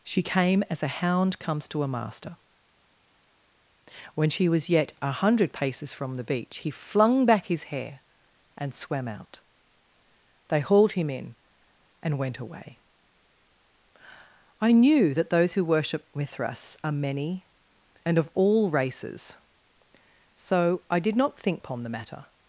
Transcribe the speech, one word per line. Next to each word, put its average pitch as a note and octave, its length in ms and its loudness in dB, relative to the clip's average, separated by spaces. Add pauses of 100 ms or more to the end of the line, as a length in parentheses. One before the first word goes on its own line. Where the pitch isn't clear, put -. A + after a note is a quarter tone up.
She - 200 -2
came F#3+ 480 2
as D#3+ 140 -4
a C#3+ 40 -2
hound F3+ 520 0
comes D3+ 300 -4
to D3 140 -2
a C3+ 40 -2
master. B2+ 500 -8 (1800)
When D#3 140 2
she F3+ 180 0
was E3 220 0
yet D#3 320 2
a C#3 100 -2
hundred G3 400 2
paces C#3 420 -6
from C3 220 -8
the B2+ 80 -8
beach, A#2+ 340 -6
he D#3 140 -6
flung A#3 540 2
back A3 220 4
his E3+ 180 -4
hair, C#3 340 -10 (580)
and C#3 180 -8
swam C3+ 320 -6
out. G#2 340 -14 (1080)
They D3+ 100 2
hauled G3+ 340 4
him D#3+ 160 -2
in, C3 260 -10 (680)
and D3 160 -2
went C3 200 -6
away. - 400 -14 (1800)
I A3+ 120 4
knew A#3+ 420 6
that D#3+ 160 0
those F3 240 2
who F#3+ 120 0
worship D#3 400 0 (100)
Mithras - 680 -8
are D#3 80 -2
many C#3+ 560 -4 (580)
and E3 120 2
of D#3 180 0
all G3+ 340 4
races, - 680 -4 (1000)
so F3 540 0
I F3 100 2
did G#3 160 0
not C4 240 0
think - 240 -4
upon A#2+ 260 -10
the A#2 60 -8
matter. A2+ 380 -10 (220)